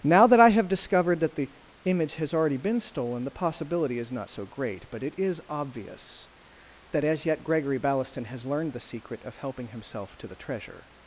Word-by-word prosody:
Now 175 +10 +9
that 245 -1 +9
I 235 0 +12
have 225 -2 +4
discovered 180 -2 +2
that 160 -1 0
the 140 -2 -3 0.3
Image 180 -5 0
has 155 -2 -4
already 160 -4 +2
been 210 - 0
stolen 120 - -5
the 135 - -5
possibility 160 -5 -2
is 120 +1 -6
not 125 - -6
so 100 - -9
great, 100 -5 -6
but - - -9
it 145 - -4
is 185 -3 -1
obvious 135 -8 -8 0.6
that 150 - +1
as 155 +1 +1
yet 155 -2 0
Gregory 150 -4 +1
Ballaston 130 -3 -1
has 125 +1 -10
learned 145 +2 -2
the 120 - -9
secret 115 -1 -10
of 125 -3 -12
helping 130 -3 -8
himself 105 -3 -10
to - - -11
the - - -14
treasure. - - -10
145 Hz, 200 wpm, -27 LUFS, 125-170 Hz, 0.6 s, I